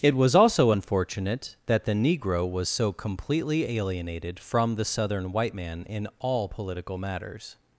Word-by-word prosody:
It 145 -1 +6
was 130 +1 +5
also 200 - +8
unfortunate 100 +2 -1
that 110 -2 +2
the - - -1
Negro 105 - +1
was 90 -1 -2
so 110 -5 +1
completely 130 - -2
alienated 90 -3 -5
from 115 -1 +1
the 110 0 -2
Southern 100 -4 -2
white 110 -1 -1
man 85 -2 -8
in 105 0 -5
all 125 -6 -1
political 95 -2 -8
matters. 95 -1 -8
105 Hz, 155 wpm, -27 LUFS, 90-120 Hz, -, also